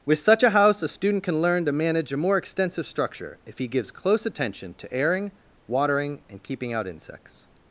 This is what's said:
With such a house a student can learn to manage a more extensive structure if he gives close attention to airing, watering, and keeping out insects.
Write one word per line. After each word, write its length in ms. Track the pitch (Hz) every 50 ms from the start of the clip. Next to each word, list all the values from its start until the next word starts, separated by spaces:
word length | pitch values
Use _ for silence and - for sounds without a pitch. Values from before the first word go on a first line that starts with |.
| _
With 140 | 143 156
such 240 | - - - 220 220
a 80 | 254 233
house 320 | 190 208 202 208 202 -
a 60 | 165
student 360 | 147 - - - 202 202 196 -
can 200 | - 165 156 165
learn 220 | 175 175 180 170
to 60 | 151
manage 400 | 139 147 160 165 160 165 160 -
a 60 | 139
more 180 | 139 160 190 196
extensive 520 | 185 - - - - 190 175 - - 160
structure 520 | - - - 131 - - - 90 73 69 - _
if 140 | - - -
he 80 | 131
gives 240 | 117 131 131 107 -
close 340 | - - - 185 208 214 -
attention 480 | 226 - - 139 107 98 - - 90 85
to 160 | - - -
airing, 400 | - 127 139 160 180 190 202 202 - _ _ _ _ _ _
watering, 560 | - 120 131 143 143 143 139 143 143 147 139 _
and 140 | - 104 95
keeping 320 | - - 135 120 127 120 117
out 140 | 113 101
insects. 640 | 92 85 78 - - - - _ - - - - _ _ _ _ _